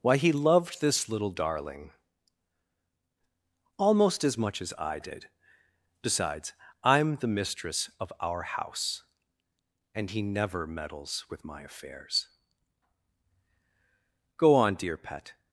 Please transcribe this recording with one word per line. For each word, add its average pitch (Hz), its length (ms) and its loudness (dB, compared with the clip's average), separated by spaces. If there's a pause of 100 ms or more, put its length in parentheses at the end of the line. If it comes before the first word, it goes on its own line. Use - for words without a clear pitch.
Why, 127 160 4
he 160 140 4
loved 156 500 4
this 147 280 0
little 104 220 -2
darling 76 600 -4 (1900)
almost 208 420 6
as 131 140 2
much 107 240 -2
as 87 160 -8
I 76 220 -4
did. - 280 -14 (760)
Besides, 78 500 -2 (300)
I'm 147 320 4
the 127 120 -4
mistress 101 640 -4 (100)
of - 200 -6
our 87 240 -4
house; - 600 -6 (920)
and 104 160 -6
he 110 100 -4
never 101 460 -2
meddles 76 640 -10
with 78 140 -12
my 73 180 -14
affairs. 69 640 -8 (2000)
Go 156 160 8
on, 107 220 6
dear 85 220 -4
Pet." - 380 -14 (180)